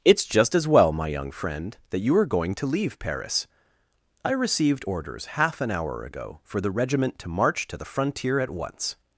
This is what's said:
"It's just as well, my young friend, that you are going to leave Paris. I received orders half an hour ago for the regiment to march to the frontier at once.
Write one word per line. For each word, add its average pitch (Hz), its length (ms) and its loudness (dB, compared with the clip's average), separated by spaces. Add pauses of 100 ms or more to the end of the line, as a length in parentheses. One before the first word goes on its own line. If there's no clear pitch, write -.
"It's 196 220 6
just 110 300 4
as 160 120 2
well, 113 240 8
my 80 180 -2
young 69 200 -4
friend, 80 480 -6 (140)
that 92 80 0
you 120 160 2
are 208 100 4
going 95 300 0
to - 100 -4
leave 156 320 -2
Paris. - 480 -4 (800)
I 240 60 0
received 160 540 0
orders 80 520 -6
half 156 220 0
an 120 120 -2
hour 76 340 -4
ago 65 380 -12
for - 180 -4
the 98 100 0
regiment 127 480 0
to 90 100 -10
march 104 380 0
to - 100 -10
the 80 80 -10
frontier 135 540 -2
at 131 120 -2
once. - 440 -8 (240)